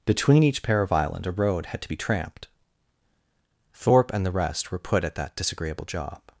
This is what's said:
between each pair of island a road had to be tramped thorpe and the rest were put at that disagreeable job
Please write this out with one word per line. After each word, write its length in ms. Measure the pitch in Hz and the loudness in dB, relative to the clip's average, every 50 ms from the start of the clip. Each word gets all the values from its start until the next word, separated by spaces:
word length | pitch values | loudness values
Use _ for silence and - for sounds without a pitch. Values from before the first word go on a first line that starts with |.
| _ | _
between 380 | - 104 - - - 143 156 156 | 0 0 2 6 6 6 8 6
each 200 | 147 131 - - | 4 2 0 -2
pair 180 | - 110 104 | 0 0 0
of 100 | 101 90 | 2 2
island 360 | 87 78 76 - 82 87 90 | 2 2 2 0 -4 -6 -6
a 40 | 92 | -6
road 360 | 87 101 101 104 92 85 85 | -2 0 0 0 0 -2 -4
had 140 | - - - | -6 -10 -10
to 80 | - - | -8 -8
be 60 | 78 | -8
tramped 520 | - - - 110 90 - 98 _ - - _ _ _ _ _ _ _ _ _ _ _ _ _ _ _ _ _ _ _ _ _ _ _ _ _ _ | -6 -2 -2 -2 -2 -4 -8 _ -20 -20 _ _ _ _ _ _ _ _ _ _ _ _ _ _ _ _ _ _ _ _ _ _ _ _ _ _
thorpe 380 | - - 120 127 127 120 - 104 | -2 2 6 6 6 4 2 -2
and 120 | 104 95 | -2 -2
the 60 | 90 | 0
rest 400 | 90 95 87 76 - - - - | 0 0 -2 -2 -4 -6 -8 -8
were 80 | - 87 | -8 -10
put 240 | - - 110 92 82 | -4 0 0 0 0
at 120 | 80 - | -2 -6
that 200 | - 71 - _ | -8 -10 -8 _
disagreeable 500 | - 90 - - - 82 80 76 - - | -6 -6 -6 -4 -6 -6 -6 -6 -8 -10
job 360 | - - 87 71 - - - _ - _ _ | -8 -6 -6 -6 -8 -10 -14 _ -20 _ _